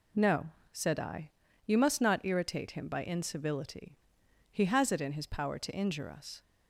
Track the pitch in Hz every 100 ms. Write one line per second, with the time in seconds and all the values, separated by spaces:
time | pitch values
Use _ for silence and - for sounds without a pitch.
0 | _ 208 208 156 165 - _ - 170 151
1 | - - 156 _ _ _ - 214 285 -
2 | 226 190 190 180 175 151 - - 151 143
3 | - 175 170 156 156 143 131 - - -
4 | _ _ _ _ _ - 190 254 269 165
5 | 143 147 147 - 143 139 - 180 196 151
6 | 135 78 - - _ _